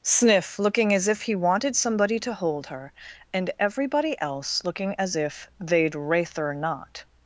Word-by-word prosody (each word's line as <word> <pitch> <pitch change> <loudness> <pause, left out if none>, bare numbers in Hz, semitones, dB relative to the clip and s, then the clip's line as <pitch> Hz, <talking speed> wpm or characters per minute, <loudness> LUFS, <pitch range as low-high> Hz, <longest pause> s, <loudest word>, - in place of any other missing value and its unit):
Sniff 210 -7 +5
looking 210 +1 +2
as 195 +1 +1
if 215 -1 +1
he 225 - -2
wanted 190 +9 +1
somebody 225 -2 +2
to 240 +2 -5
hold 160 -8 -3
her, 135 0 -12 0.4
and 185 -1 -2
everybody 275 +8 0
else 140 -2 -2
looking 195 +3 -4
as 190 -2 -1
if 150 -2 -4
they'd 165 -3 +2
rayther 155 -1 -2
not. 160 +2 -6
190 Hz, 155 wpm, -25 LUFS, 160-215 Hz, 0.4 s, Sniff